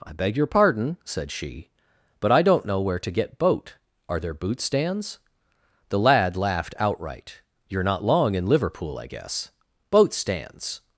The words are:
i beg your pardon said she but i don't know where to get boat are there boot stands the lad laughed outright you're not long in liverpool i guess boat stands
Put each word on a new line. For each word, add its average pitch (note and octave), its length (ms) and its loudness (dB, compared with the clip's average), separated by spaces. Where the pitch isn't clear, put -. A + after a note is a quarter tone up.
i D#2+ 100 -16
beg F#2 220 -2
your D3 120 0
pardon E3 560 2
said - 280 -8
she D2+ 380 -12
but G#2+ 120 2
i C#3 100 8
don't F3 240 4
know G2 160 0
where F#2 180 -2
to - 120 -6
get A2 260 -2
boat - 380 0
are E2+ 100 -2
there E2 140 -6
boot F#2 260 -4
stands F3+ 600 -4
the G2+ 100 0
lad G#2 360 4
laughed F#2 440 -2
outright E2+ 640 -4
you're F#2+ 160 -2
not F#2+ 200 0
long A#2+ 320 4
in F2+ 100 0
liverpool F2 520 0
i A#1 100 -12
guess - 460 -12
boat G#3 220 6
stands - 680 -8